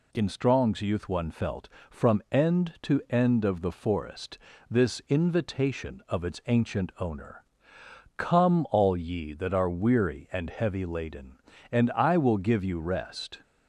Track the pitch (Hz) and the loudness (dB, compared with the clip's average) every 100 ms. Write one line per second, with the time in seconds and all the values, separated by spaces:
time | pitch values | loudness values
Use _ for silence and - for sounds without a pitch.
0 | _ 120 101 - 127 131 120 98 101 104 | _ -2 -2 0 2 4 2 0 -2 -4
1 | - 92 80 - 87 57 - - - - | -2 -4 -4 -4 -6 -6 -14 -20 -20 0
2 | 123 107 - 127 160 175 170 - - 139 | 2 2 2 2 4 2 0 -6 0 0
3 | - 120 123 120 101 90 87 - 117 95 | 2 0 2 2 2 -2 -6 -4 -2 -2
4 | 58 - - - - - _ 113 123 - | -2 -14 -16 -18 -20 -20 _ 2 2 0
5 | _ 143 175 170 - - 139 127 - 64 | _ 2 2 0 -2 -2 -2 -2 -12 -14
6 | - 98 87 - - 120 110 104 90 - | -6 -4 -4 -8 0 2 2 -2 -4 -4
7 | 87 73 - - _ _ _ - - - | -8 -6 -14 -20 _ _ _ -20 -20 -20
8 | - - - 175 180 175 143 107 98 90 | -20 -10 2 4 4 2 2 4 4 2
9 | 82 90 76 76 92 95 90 87 110 123 | -4 -6 -6 -6 -2 0 0 0 2 2
10 | 90 69 - 92 82 - 113 95 90 82 | 0 -4 -8 -8 -8 -4 -4 -2 -4 -6
11 | 80 71 65 - _ - - 120 120 - | -6 -10 -16 -20 _ -20 -4 0 2 2
12 | 139 175 131 107 95 113 95 85 80 90 | 2 4 2 2 2 0 0 -4 -2 -4
13 | - - - - _ _ | -4 -14 -14 -18 _ _